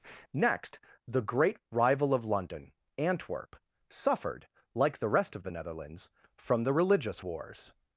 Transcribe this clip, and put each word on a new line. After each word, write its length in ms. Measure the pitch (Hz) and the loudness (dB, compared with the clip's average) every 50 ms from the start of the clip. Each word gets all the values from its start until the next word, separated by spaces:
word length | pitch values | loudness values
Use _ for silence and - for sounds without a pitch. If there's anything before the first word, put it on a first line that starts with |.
| _ - - - - _ - | _ -20 -20 -20 -18 _ -2
Next, 460 | 139 214 240 101 87 - - - - _ - - _ _ | 0 2 2 0 -2 -6 -12 -14 -16 _ -20 -20 _ _
the 140 | - 113 131 | -2 -2 -2
great 360 | 110 104 117 127 156 196 220 - _ _ | 0 0 2 4 4 4 2 -2 _ _
rival 420 | 113 117 117 127 139 139 147 139 135 | 2 4 6 6 6 4 4 2 2
of 120 | 123 113 | 2 2
London, 480 | 107 104 98 90 - 85 76 69 67 _ _ _ _ _ | 0 0 0 0 -4 -8 -10 -12 -16 _ _ _ _ _
Antwerp, 580 | - 147 175 185 - - - 87 67 - _ - - _ _ _ _ _ _ | -2 0 0 0 -2 -4 -6 -6 -6 -6 _ -18 -20 _ _ _ _ _ _
suffered, 580 | - - - 269 262 - - 80 60 65 - _ _ _ _ _ _ | -12 -2 0 0 0 2 -2 -6 -6 -6 -14 _ _ _ _ _ _
like 240 | 117 135 156 147 | 2 2 2 2
the 120 | - 120 107 | -2 -2 2
rest 260 | 113 175 196 - - | 2 2 2 0 -8
of 80 | 101 90 | -8 -8
the 80 | 95 | -6
Netherlands, 600 | 87 82 78 85 82 80 76 73 80 82 - - _ _ _ _ _ | -8 -6 -6 -6 -8 -8 -10 -10 -12 -14 -14 -16 _ _ _ _ _
from 260 | - - - 127 117 117 | -20 0 2 2 2 4
the 80 | 131 | 2
religious 520 | 139 156 180 190 202 185 123 104 92 - | 2 2 4 4 4 2 2 -4 -6 -6
wars. 520 | 95 90 82 78 - - - - - - _ _ _ _ _ | -8 -8 -6 -8 -8 -10 -12 -12 -14 -14 _ _ _ _ _